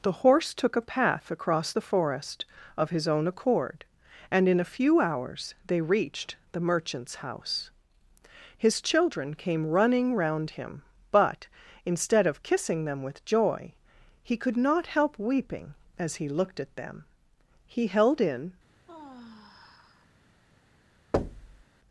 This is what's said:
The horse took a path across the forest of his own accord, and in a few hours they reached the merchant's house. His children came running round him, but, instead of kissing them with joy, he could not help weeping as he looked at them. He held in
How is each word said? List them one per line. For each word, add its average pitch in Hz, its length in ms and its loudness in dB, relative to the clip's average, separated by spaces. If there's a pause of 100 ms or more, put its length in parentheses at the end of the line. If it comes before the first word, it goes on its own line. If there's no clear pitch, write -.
The 190 220 -2
horse 262 320 6
took 233 200 0
a 233 60 0
path 196 480 -2
across 160 440 -2
the 220 100 -2
forest - 640 -2 (320)
of 156 140 0
his 165 180 -2
own 151 180 2
accord, 180 580 -2 (460)
and 185 180 4
in 180 120 6
a 175 140 -6
few 302 260 4
hours 151 560 -4 (100)
they 175 140 0
reached 165 560 -2 (160)
the 175 80 -6
merchant's 165 560 -2
house. - 540 -8 (880)
His - 240 2
children 170 540 0
came 160 320 -2
running 247 480 2
round 156 360 0
him, - 340 -12 (260)
but, - 380 4 (360)
instead 180 420 2
of 147 180 -2
kissing 175 400 0
them 139 180 -4
with 135 220 -10
joy, 214 500 0 (480)
he 240 140 -4
could 233 200 -2
not 294 380 0
help 294 240 2
weeping 202 560 -4 (240)
as 165 180 -4
he 151 120 -4
looked 170 320 -2
at 139 160 -10
them. - 280 -12 (640)
He 233 220 -4
held 220 320 4
in 156 340 -2 (3250)